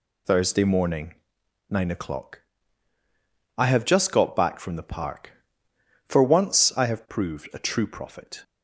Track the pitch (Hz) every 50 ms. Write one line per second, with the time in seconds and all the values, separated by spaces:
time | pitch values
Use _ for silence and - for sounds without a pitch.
0 | _ _ _ _ _ - 98 90 92 - - 101 101 98 95 92 90 87 82 78
1 | 76 82 - _ _ _ _ _ _ _ _ _ _ _ 104 98 92 85 87 -
2 | - - 71 65 - _ - _ _ _ _ _ _ _ _ _ _ _ _ _
3 | _ _ _ _ _ _ _ _ _ _ _ - 123 123 131 120 104 - 175 190
4 | 185 - - 117 92 - - - 90 82 - - - 92 87 80 76 - - 85
5 | 80 71 71 - - - _ _ _ _ _ _ _ _ _ _ _ _ _ _
6 | _ _ - 139 131 123 156 180 202 185 - - - - - 139 127 120 113 110
7 | - _ - 113 98 85 78 73 - - - - - - - - 107 - - -
8 | 67 - - - - _ - - - _ _ _